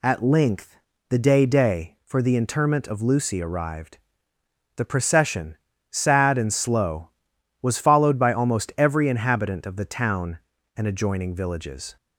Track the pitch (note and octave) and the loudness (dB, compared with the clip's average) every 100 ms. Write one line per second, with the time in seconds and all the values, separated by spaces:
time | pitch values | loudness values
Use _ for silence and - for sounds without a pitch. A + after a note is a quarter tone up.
0 | B2+ B2 A#2+ D#3 C#3 F#2 - _ _ _ | -2 0 2 4 4 0 -8 _ _ _
1 | _ B2 B2+ C#3 C3 C#3 B2 E2+ D#2+ _ | _ 0 4 4 4 4 2 0 -6 _
2 | _ C3+ B2 B2 A#2 D3+ D3 D3 - G#2 | _ -2 2 0 0 0 0 -2 -4 -4
3 | A#2 C#3 - F#2+ E2 F2 E2 D#2+ D#2+ - | 0 0 0 -4 -4 -4 -6 -8 -14 -20
4 | _ _ _ _ _ _ _ - A#2+ C3+ | _ _ _ _ _ _ _ -8 -4 -2
5 | - D#3+ D3+ G2 D#2+ D#2 _ _ _ - | 2 2 2 -4 -10 -14 _ _ _ -4
6 | D3+ C#3 C#3 C3 A2 - - A#2 F#2 D#2 | 2 4 4 2 -2 -2 -2 0 -2 -6
7 | E2 _ _ _ _ _ B2+ A#2 D#3 D3 | -12 _ _ _ _ _ -4 0 4 6
8 | D3 C3 B2 A2+ B2 A2+ - - D3 D3+ | 4 2 2 2 0 0 -4 0 0 2
9 | D3 A#2+ B2 A#2+ G2+ F#2 G2 F#2 G2+ - | 0 0 0 0 -2 -4 -8 -8 -8 -4
10 | A#2 F#2+ F2 E2 _ _ _ - G#2+ G2 | -2 -2 -4 -10 _ _ _ -6 -4 -2
11 | G#2 F#2+ F#2 F2+ F#2 E2+ D2+ C2 - - | -2 -2 -4 -4 -6 -6 -8 -12 -16 -18
12 | _ | _